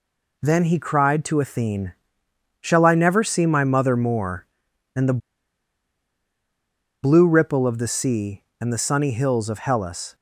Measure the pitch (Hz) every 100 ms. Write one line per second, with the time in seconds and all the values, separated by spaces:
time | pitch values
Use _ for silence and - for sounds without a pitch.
0 | _ _ _ _ 135 165 170 170 - 151
1 | 139 151 - 151 135 - 113 101 95 -
2 | _ _ _ _ _ _ - 170 165 165
3 | 170 196 220 - 165 151 135 135 131 120
4 | 120 117 92 90 _ _ _ _ _ 131
5 | 131 127 _ _ _ _ _ _ _ _
6 | _ _ _ _ _ _ _ _ _ _
7 | 135 160 175 160 156 139 127 117 117 -
8 | 139 113 101 98 _ _ 117 113 - 143
9 | 147 110 139 120 107 104 - 123 90 87
10 | - _